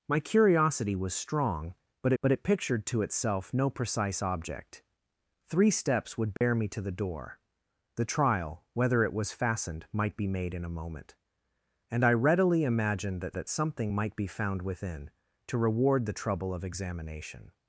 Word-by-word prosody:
My 145 +1 +3
curiosity 155 - +4
was 95 -1 -3
strong, 90 - -2 0.3
but 130 0 +3
but 135 - +4
it 135 - +1
pictured 130 - +1
to 115 -4 +1
itself 100 -1 -2
no 135 +2 +2
precise 105 -7 -2
object. 90 -4 -6 0.6
Three 200 +6 +5
steps 135 - 0
would 110 -3 -1
bear 120 +3 +2
me 115 -2 0
to 105 - -6
the 100 0 -4
door. 90 - -6 0.6
The 115 - 0
trial, 100 - 0
whether 125 -1 +3
it - - -1
was 110 0 -2
fastened, 110 -9 -2
might 105 -1 -1
be 105 -3 -3
made 90 -2 -3
in 90 -1 -6
a 85 0 -7
moment; 80 -3 -10 0.7
and 120 +2 0
I 120 - +8
readily 165 +7 +5
imagined 105 -6 0
that 90 0 -7
that 90 - -6
something 150 - -1
might 105 0 -2
be 105 -2 -4
found 95 -1 -3
within 90 -6 -7 0.4
to 125 - -1
reward 120 +3 +3
the 105 - -2
trouble 95 -3 -3
of 90 - -7
examination. 85 -4 -8
105 Hz, 170 wpm, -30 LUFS, 95-125 Hz, 0.7 s, I